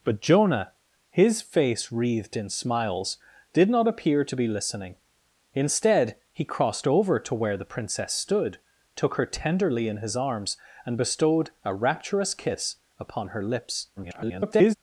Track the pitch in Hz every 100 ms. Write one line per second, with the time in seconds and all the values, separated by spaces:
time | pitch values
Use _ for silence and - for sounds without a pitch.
0 | - 104 - 180 208 120 92 _ _ _
1 | _ - 214 220 - 180 135 113 - 117
2 | 120 113 104 120 98 - 127 117 110 90
3 | 95 - _ - _ 151 190 240 226 226
4 | 165 147 139 127 117 104 - 104 92 92
5 | _ _ _ _ _ 139 139 - 220 196
6 | 117 - _ - 151 - 123 - 139 156
7 | 196 131 - 117 110 101 95 - 104 -
8 | 95 - - 202 131 - _ _ _ -
9 | - - 123 - 156 180 190 117 113 104
10 | 107 117 135 110 98 - - - - 120
11 | 123 - 156 160 156 _ 101 98 120 160
12 | - 196 190 - - 101 - - _ _
13 | - - 98 113 101 120 - - - -
14 | 90 - 113 185 208 220 220 214